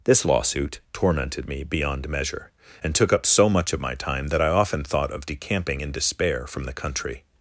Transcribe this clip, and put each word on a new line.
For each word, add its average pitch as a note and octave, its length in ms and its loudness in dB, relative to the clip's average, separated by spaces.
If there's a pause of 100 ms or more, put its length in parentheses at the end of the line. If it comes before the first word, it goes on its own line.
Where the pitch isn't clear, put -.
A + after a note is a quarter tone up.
This - 220 6
lawsuit C#2 540 0 (140)
tormented D2 540 0
me C#2 160 -8
beyond C#2+ 460 -4
measure, - 400 -6 (320)
and D#2+ 140 -2
took G2+ 160 4
up - 140 4
so G#2 240 6
much F#2 240 2
of - 80 -4
my C2 140 -4
time C2+ 340 -4
that D#2+ 120 2
I D#2 60 4
often E2 380 2
thought C#2+ 260 0
of - 140 -8
decamping D2 560 -4
in C#2+ 120 -6
despair C2+ 560 -2
from - 180 -8
the B1 100 -8
country. C#2+ 500 -6 (160)